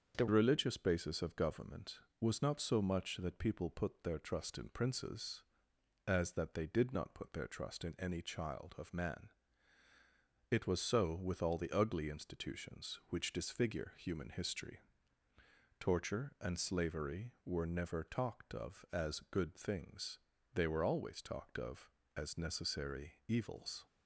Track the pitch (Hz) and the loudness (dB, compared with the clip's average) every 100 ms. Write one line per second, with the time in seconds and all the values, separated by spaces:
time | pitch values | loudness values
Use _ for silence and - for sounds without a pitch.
0 | _ - 113 107 113 147 127 - 95 82 | _ 2 6 8 8 6 2 2 2 2
1 | 78 78 82 - 80 - - - - - | 2 -2 -4 2 0 0 -10 -10 -12 -14
2 | _ _ 113 107 143 147 - 117 98 95 | _ _ 0 2 0 0 2 4 6 2
3 | - - 90 - 113 - 85 - 107 - | 0 -2 -2 0 0 2 -2 0 -2 -2
4 | 87 78 - 82 - - 57 - - - | -4 -4 -2 -4 -2 -8 -10 -2 -2 0
5 | - 110 - - _ _ _ _ _ _ | -6 -6 -8 -10 _ _ _ _ _ _
6 | - 92 85 - 82 - 80 110 127 101 | 2 2 2 0 -2 -2 0 4 4 2
7 | - - - 82 62 - 65 - 85 - | -4 -8 -8 -6 -6 -6 -8 -4 -6 -4
8 | 92 85 - - 80 67 92 - - 87 | -4 -2 -4 -4 -4 -4 -10 -12 -6 -2
9 | 87 - - _ _ _ _ - - - | -2 -4 -14 _ _ _ _ -20 -20 -20
10 | _ _ _ _ _ 113 - 90 - 117 | _ _ _ _ _ 0 2 0 4 4
11 | 87 85 92 90 85 85 85 90 110 87 | 4 0 -2 2 2 2 2 4 4 2
12 | 76 76 - - - - - - - - | -2 -4 -10 -8 -6 -6 -10 -10 -10 -10
13 | _ 85 - 90 - - 117 80 - - | _ -2 -2 -2 -4 0 0 0 -6 -6
14 | - 82 58 - 87 - - - _ _ | -4 -2 -4 -4 -4 -4 -8 -14 _ _
15 | _ _ _ - - - _ _ - 87 | _ _ _ -20 -20 -20 _ _ 2 2
16 | - 104 139 - 101 87 - 90 85 78 | 2 -4 -4 -4 -4 -2 0 2 2 0
17 | 73 85 120 _ - 87 82 87 87 82 | -2 -4 -8 _ -2 0 2 0 -2 -4
18 | 80 - 127 - - - 57 - - 87 | -2 -2 -2 -4 -10 -6 -6 -10 -6 -2
19 | 80 - - 98 82 - - 98 - - | -2 -4 -2 0 0 -2 -4 -4 -6 -10
20 | - - _ _ _ - 82 80 90 165 | -10 -10 _ _ _ 0 2 4 2 2
21 | - - - 65 - - 60 69 - _ | -2 -8 -6 -8 -6 -6 -6 -6 -16 _
22 | _ - 76 - 82 - - - 69 69 | _ -6 -6 -2 -4 -2 -4 -2 -4 -4
23 | 76 - - 117 - - - - - _ | -8 -14 0 0 0 -8 -10 -12 -14 _